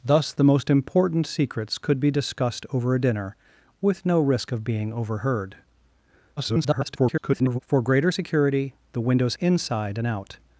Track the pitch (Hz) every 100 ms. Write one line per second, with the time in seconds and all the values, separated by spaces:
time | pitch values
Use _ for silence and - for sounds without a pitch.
0 | 120 151 - - 139 139 - 139 - 185
1 | 185 165 156 - 135 - 110 - - 135
2 | 147 143 - - 123 - - 127 123 127
3 | 127 107 95 - _ _ _ _ 196 185
4 | 180 170 139 127 - 117 110 110 107 113
5 | 110 107 131 117 95 - _ _ _ _
6 | _ _ _ - - 117 143 - - -
7 | 127 - - 131 127 123 _ 139 120 131
8 | 170 175 165 156 143 139 135 _ _ 131
9 | 117 127 123 - 175 180 - 113 104 104
10 | 117 104 98 - _